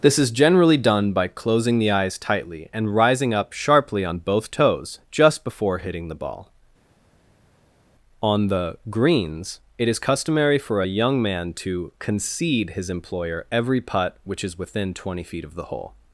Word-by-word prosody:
This 145 0 +6
is 140 -5 +3
generally 160 +5 +7
done 105 -6 +2
by 95 -1 +1
closing 115 +4 0
the 110 -2 +2
eyes 95 -2 0
tightly 80 -1 -4
and 110 -1 -3
rising 120 +1 +4
up 100 -1 -2
sharply 140 -9 +3
on 90 -1 -4
both 100 +5 -2
toes - - +1
just 155 0 +5
before 105 -7 -3
hitting 90 -3 -9
the 80 - -10
ball. - - -11 1.7
On 105 -1 +2
the 90 -4 -2 0.2
"greens" 105 - 0 0.2
it 120 -1 0
is 115 -1 +1
customary 145 +1 +2
for 110 -7 -2
a 95 - 0
young 115 +7 +1
man 85 -5 -3
to 90 -1 -6
"concede" 105 - -1
his 95 -2 -8
employer 85 -1 -6
every 120 +2 +1
"putt" 95 -4 -2
which 100 0 -6
is 85 -3 -9
within 100 -4 -5
twenty 90 -1 -8
feet 85 -2 -11
of 75 +3 -16
the 85 - -9
hole. - - -10
105 Hz, 165 wpm, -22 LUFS, 90-125 Hz, 1.7 s, generally